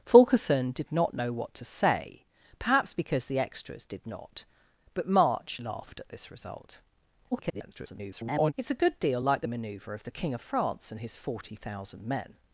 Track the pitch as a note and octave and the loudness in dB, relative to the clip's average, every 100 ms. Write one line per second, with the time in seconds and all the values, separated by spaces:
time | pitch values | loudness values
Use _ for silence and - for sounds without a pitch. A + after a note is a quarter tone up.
0 | - A#3+ B3 A#3+ - C3+ B2+ B2+ D3 D#3 | 12 10 10 4 4 2 2 -4 -2 0
1 | E3+ B2 A#2+ A#2+ A#2 - - - F#3 F#2 | 0 -2 -4 -4 -8 -6 -2 2 4 2
2 | - - _ _ _ - A#3 C4+ - - | -4 -18 _ _ _ -8 0 0 0 -6
3 | - C#3 - C3 B2+ - - - - G2 | -2 -2 0 -2 -2 -6 -12 -12 -12 -12
4 | A2+ G2 - - - _ _ _ _ - | -10 -12 -12 -16 -16 _ _ _ _ -6
5 | F3 G3 D3+ A2+ - - A#2 G#2 - - | 2 4 4 2 -6 -8 -8 -10 -12 -16
6 | - - - - - - - - _ _ | -14 -14 -12 -10 -10 -12 -14 -18 _ _
7 | _ _ _ B3 - G3 - - - G2+ | _ _ _ -6 -6 -8 -14 -12 -12 -10
8 | G2+ F#2+ A#2 D3 D#3 D3 B3 C4 E4+ - | -10 -8 -4 2 2 0 -6 0 0 2
9 | E3 B2 C3 C#3 A#2 A#2+ A2+ G2+ - G#2 | 0 0 0 0 -2 -6 -6 -10 -10 -10
10 | - - E3 A#2+ - C4+ C#3+ - - A2+ | -10 -6 -4 -4 -4 -2 -2 -4 -8 -8
11 | A2+ - - A2+ - G#2+ A2+ G2+ F#2+ - | -8 -8 -8 -8 -10 -12 -10 -8 -8 -10
12 | G#2+ C3 - - _ | -6 -6 -8 -18 _